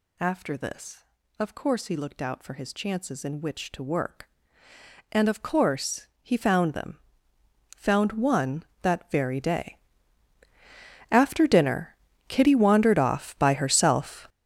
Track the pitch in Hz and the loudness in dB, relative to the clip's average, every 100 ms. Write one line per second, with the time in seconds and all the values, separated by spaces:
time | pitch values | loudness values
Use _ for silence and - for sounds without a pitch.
0 | _ _ 180 185 - 139 - - - - | _ _ -4 -4 -8 -8 -8 -10 -16 -20
1 | _ _ _ _ 214 - 285 240 - 160 | _ _ _ _ -8 -4 -2 -2 -2 -6
2 | 143 - 131 131 - 143 131 - 202 185 | -6 -8 -8 -8 -12 -12 -12 -10 -6 -6
3 | - 131 143 147 156 - - - 131 170 | -8 -10 -8 -6 -8 -8 -14 -12 -6 -4
4 | - _ - _ _ _ _ - - - | -6 _ -20 _ _ _ _ -20 -20 -20
5 | _ 214 214 214 - 311 202 135 - - | _ 0 2 0 -2 2 2 0 -6 -10
6 | - _ _ 240 220 185 170 - - - | -14 _ _ -2 2 2 2 -4 -10 -14
7 | _ _ _ _ _ _ _ - - 202 | _ _ _ _ _ _ _ -6 0 2
8 | 208 214 262 214 131 147 - _ 185 175 | 2 0 0 0 0 -6 -10 _ -2 -2
9 | _ 147 127 131 160 170 - - _ _ | _ -2 -2 -2 -2 -4 -6 -18 _ _
10 | _ _ _ _ _ _ - - - - | _ _ _ _ _ _ -20 -20 -20 -20
11 | - 226 277 - 311 190 143 123 165 _ | 2 4 4 2 4 6 4 -4 -10 _
12 | _ _ _ - 269 269 202 214 226 180 | _ _ _ 2 4 6 6 6 4 2
13 | 127 123 - - 143 139 135 - 165 127 | 2 -2 -8 0 2 2 0 2 2 2
14 | - - - _ | -2 -18 -20 _